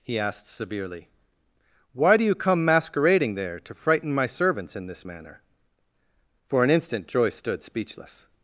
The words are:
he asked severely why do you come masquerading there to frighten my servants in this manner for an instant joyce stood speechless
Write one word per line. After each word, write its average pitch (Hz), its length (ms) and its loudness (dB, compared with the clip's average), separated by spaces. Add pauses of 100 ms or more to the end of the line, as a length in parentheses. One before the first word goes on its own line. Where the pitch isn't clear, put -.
he 117 160 -4
asked 104 280 -6
severely 92 640 -10 (840)
why 170 240 6
do 220 60 4
you 208 120 4
come 180 300 2
masquerading 160 720 2
there 90 240 -6
to - 140 -16
frighten 156 400 0
my 135 120 0
servants 123 500 -2
in 95 120 -8
this 90 180 -14
manner 80 400 -16 (1040)
for 127 180 4
an 131 60 4
instant 135 360 0
joyce 117 300 0
stood - 300 -6
speechless - 640 -12 (160)